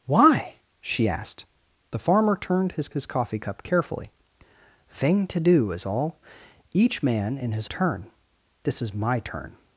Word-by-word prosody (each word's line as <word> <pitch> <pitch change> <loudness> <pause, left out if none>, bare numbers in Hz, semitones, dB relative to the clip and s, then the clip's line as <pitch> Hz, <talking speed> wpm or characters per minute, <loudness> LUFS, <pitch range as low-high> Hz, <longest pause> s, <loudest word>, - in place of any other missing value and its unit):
"Why?" 315 - +6 0.2
she - - 0
asked. - - -5 0.5
The - - -5
farmer 205 +4 +4
turned 185 -1 -1
his 150 -4 -4
his 145 -3 -5
coffee 120 -4 -3
cup 100 0 -9
carefully. 175 -4 -1 0.8
"Thing 185 +7 +1
to 175 - -2
do, 165 - +5
is 85 +2 -4
all. 130 +12 -3 0.5
Each 235 +8 +3
man 120 -2 0
in 120 -4 -5
his 110 0 -4
turn. - - -2 0.5
This - - +1
is 110 -4 -5
my 120 +4 0
turn." - - -10
140 Hz, 155 wpm, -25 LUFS, 110-180 Hz, 0.8 s, Why